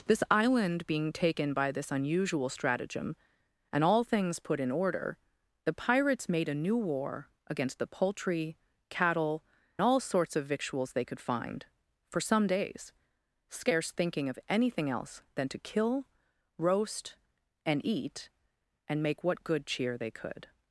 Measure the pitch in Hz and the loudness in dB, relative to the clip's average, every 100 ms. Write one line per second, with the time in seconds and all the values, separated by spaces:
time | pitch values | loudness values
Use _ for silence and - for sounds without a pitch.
0 | - 220 - 214 233 254 190 170 170 156 | 2 2 4 4 4 4 2 0 0 0
1 | 156 - 170 160 143 139 139 135 143 139 | 0 2 0 2 0 2 0 0 -2 -2
2 | 139 170 190 160 131 - 135 120 - - | 0 0 0 0 -2 -2 -2 0 -2 -6
3 | - 156 _ _ _ _ _ 147 160 220 | -6 -8 _ _ _ _ _ 2 4 4
4 | 240 220 180 165 - 147 127 139 190 165 | 2 0 0 -2 -4 -2 0 0 0 -2
5 | - - _ _ _ _ - 165 - 254 | -6 -8 _ _ _ _ -4 -2 2 4
6 | 285 254 - 165 165 147 170 240 196 135 | 4 0 0 0 0 -2 0 0 0 -2
7 | 139 - - _ _ 151 131 - 117 - | -4 -8 -10 _ _ -4 -4 -4 -6 0
8 | 190 208 - 165 160 - _ _ _ - | 0 0 -2 -2 -4 -10 _ _ _ 2
9 | 175 165 156 156 _ _ _ - 214 262 | 2 4 0 -2 _ _ _ 2 4 4
10 | - 185 160 160 139 143 - 139 131 127 | 2 0 2 -2 -2 -4 -2 -4 -2 -2
11 | 120 127 - 120 - - - _ _ _ | -4 -6 -2 -2 -2 -10 -12 _ _ _
12 | _ 170 - 220 202 185 180 - - _ | _ -4 2 2 4 0 -2 -8 -18 _
13 | _ _ _ _ _ - - 165 - - | _ _ _ _ _ -2 2 2 0 -2
14 | 175 156 139 127 - 208 247 - 147 120 | -2 0 -4 -4 0 2 2 0 -2 -2
15 | - - _ - 135 - - 214 226 262 | -6 -14 _ -4 -4 -6 -2 0 2 0
16 | - _ _ _ _ - 165 196 214 - | -4 _ _ _ _ 0 2 2 0 -6
17 | - - _ _ _ _ - 147 - 185 | -12 -20 _ _ _ _ -2 0 0 -2
18 | 139 - - _ _ _ _ _ - 151 | -4 -10 -16 _ _ _ _ _ -4 0
19 | 151 151 175 175 - 156 - - 123 120 | 0 0 -2 -2 0 -2 -2 -2 -2 -2
20 | 113 - 82 - - _ _ | -6 -6 -10 -10 -16 _ _